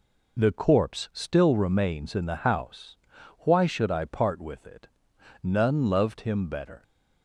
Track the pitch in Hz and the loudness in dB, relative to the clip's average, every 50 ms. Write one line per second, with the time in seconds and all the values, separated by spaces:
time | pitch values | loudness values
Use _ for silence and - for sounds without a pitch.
0 | _ _ _ _ _ _ _ 123 110 107 - - - - 156 117 85 - - - | _ _ _ _ _ _ _ 0 0 2 0 0 2 4 4 4 4 0 -6 -12
1 | - - _ - - - - 170 180 165 127 104 98 90 92 101 101 90 82 76 | -14 -14 _ -16 -12 0 2 4 4 4 4 2 2 2 2 0 0 0 -4 -6
2 | 76 - - 104 87 85 82 - - 127 107 76 64 - - - - - - _ | -10 -6 -6 -6 -4 -4 -6 -2 -2 -2 -2 -2 -4 -10 -18 -20 -20 -20 -20 _
3 | _ _ _ - - - _ _ _ 151 170 180 185 160 - - 113 95 90 80 | _ _ _ -20 -20 -20 _ _ _ 2 2 2 2 0 0 -2 -2 -2 -2 -4
4 | 80 - - - 123 104 87 85 82 78 71 - _ - - - - _ _ _ | -4 -6 -2 -2 -2 -2 -2 -6 -12 -14 -14 -14 _ -20 -20 -20 -20 _ _ _
5 | _ _ _ _ _ - - _ - 92 95 104 113 127 143 151 135 104 90 95 | _ _ _ _ _ -20 -20 _ -4 -2 2 2 2 2 2 0 0 2 2 2
6 | 104 110 - - - 113 104 104 95 80 71 71 71 - - - _ _ _ _ | 2 0 -2 -6 -6 -4 -2 -2 -4 -4 -6 -10 -10 -12 -16 -20 _ _ _ _
7 | _ _ _ _ | _ _ _ _